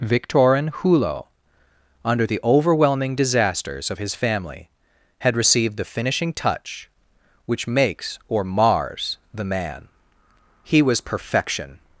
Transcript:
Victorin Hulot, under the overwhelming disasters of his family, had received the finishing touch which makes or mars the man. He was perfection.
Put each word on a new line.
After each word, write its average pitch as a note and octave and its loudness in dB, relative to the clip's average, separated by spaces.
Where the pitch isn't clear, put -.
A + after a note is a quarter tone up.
Victorin C3 2
Hulot, A#2+ 2
under A#2 2
the G#2+ -2
overwhelming C#3+ 2
disasters A2 0
of F2+ -6
his G2+ -6
family, G2 -4
had B2 2
received A2+ 2
the G2+ -6
finishing C3+ -4
touch - -4
which - -4
makes A#2 -2
or G#2+ 0
mars F#2+ 0
the A2 -8
man. F2+ -6
He D#3 2
was B2+ 2
perfection. - -4